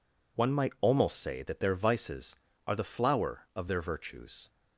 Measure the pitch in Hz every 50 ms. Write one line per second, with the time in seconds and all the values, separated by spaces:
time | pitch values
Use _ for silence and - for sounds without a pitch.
0 | _ _ _ _ _ _ _ - 117 131 139 143 135 - - _ - 110 135 139
1 | 107 85 - - - 73 65 65 69 - 78 - 95 98 95 92 104 110 120 -
2 | - - 73 65 - - - _ _ _ _ _ _ - 104 101 101 - - -
3 | - 135 147 117 90 67 60 - - _ _ 95 90 92 95 90 80 87 80 76
4 | - - - 62 58 58 - - - - _ _ _ _ _